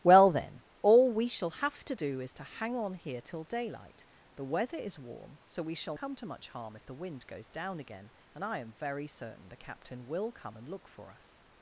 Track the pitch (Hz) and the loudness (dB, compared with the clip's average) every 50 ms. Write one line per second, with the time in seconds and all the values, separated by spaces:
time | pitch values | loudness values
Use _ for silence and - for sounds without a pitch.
0 | - 175 180 190 196 196 156 131 - 98 98 - - - - - - 208 220 240 | 12 12 12 12 12 10 8 2 -2 -4 -14 -18 -20 -20 -12 2 6 10 10 10
1 | 262 254 220 214 240 240 - - 190 170 - - - 294 - - - - 262 - | 10 8 4 2 0 0 -2 -2 -4 -4 -4 -2 -4 -4 -4 -6 -8 -8 -4 -2
2 | 160 143 135 131 127 127 - - - - - - 220 233 247 247 214 196 185 175 | -2 -2 -2 -4 -6 -8 -10 -12 -14 -14 -8 -6 -6 -4 -4 -4 -4 -4 -6 -8
3 | - 160 127 120 - - - 160 160 - 233 240 240 214 131 107 101 - - - | -8 -8 -8 -8 -8 -10 -10 -10 -8 -6 -6 -4 -4 -6 -8 -10 -14 -16 -18 -18
4 | - - - - - - - - 139 131 147 180 233 - - 320 196 196 - - | -18 -18 -20 -20 -20 -20 -12 -10 -6 -2 0 -2 -2 -2 -4 -8 -6 -6 -8 -8
5 | 131 120 120 - - 120 135 - - - - - 160 160 165 - - 175 151 151 | -10 -12 -14 -14 -14 -16 -18 -20 -12 -8 -6 -6 -4 -4 -4 -6 -6 -6 -6 -6
6 | 277 277 277 - 247 180 131 - - - - 127 117 110 107 107 - - 131 135 | -6 -8 -8 -8 -8 -10 -10 -10 -12 -12 -10 -10 -10 -10 -12 -14 -14 -14 -12 -10
7 | 175 185 151 123 - - 98 90 113 - - 160 170 196 190 156 135 - 107 95 | -8 -10 -10 -12 -12 -12 -12 -14 -14 -12 -10 -8 -8 -8 -8 -8 -10 -12 -14 -16
8 | 101 107 - - - - - - 185 220 220 151 120 113 113 - 151 143 139 143 | -16 -18 -20 -20 -20 -20 -10 -8 -8 -6 -6 -8 -8 -10 -10 -8 -6 -6 -6 -6
9 | 147 147 - - 123 113 - - 95 92 120 - - - 113 - - - 127 123 | -6 -8 -8 -8 -8 -10 -12 -16 -18 -20 -20 -16 -14 -16 -16 -14 -14 -14 -14 -12
10 | 123 120 151 180 214 233 233 - - 113 110 113 117 139 185 190 - - - - | -10 -6 -6 -4 -4 -6 -8 -10 -14 -14 -12 -12 -12 -12 -12 -12 -14 -18 -20 -18
11 | 98 95 95 - - - - - - - - - | -18 -18 -20 -20 -18 -18 -18 -18 -20 -20 -20 -20